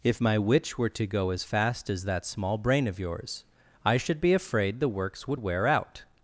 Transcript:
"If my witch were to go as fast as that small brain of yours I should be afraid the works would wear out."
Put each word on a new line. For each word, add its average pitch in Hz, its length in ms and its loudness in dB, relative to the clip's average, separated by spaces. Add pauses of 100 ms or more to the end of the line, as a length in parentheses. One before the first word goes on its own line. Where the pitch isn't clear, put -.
"If 123 200 2
my 110 160 4
witch 113 400 2
were 117 120 0
to 107 180 -2
go 98 240 0
as 92 120 -4
fast 110 480 -2
as 92 160 -4
that 92 200 -2
small 101 320 -4
brain 127 300 0
of 95 120 -4
yours 85 440 -8 (420)
I 113 120 4
should 156 220 0
be 175 140 4
afraid 110 460 0
the 143 100 0
works 95 380 -4
would 135 140 -4
wear 98 280 0
out." - 380 -2 (180)